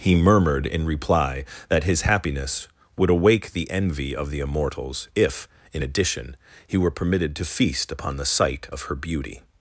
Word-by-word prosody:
He 90 -2 +5
murmured 85 -6 +5
in 80 -2 -2
reply 75 -3 0 0.2
that 80 -2 +3
his 90 -3 +2
happiness 80 -10 0 0.3
would 95 -1 +4
awake 105 +4 +5
the 85 -2 -4
envy 80 -8 -2
of 70 -1 -5
the 75 - -5
immortals 70 -2 -4
if, - - +1 0.3
in - - -3
addition, 65 0 -1 0.3
he - - -2
were 90 -2 +3
permitted 85 -4 -1
to - - -5
feast - - 0
upon 70 - -6
the 70 +1 -6
sight 65 - +1
of - - -9
her - - -5
beauty. 75 -2 -7
80 Hz, 175 wpm, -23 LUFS, 70-90 Hz, 0.3 s, He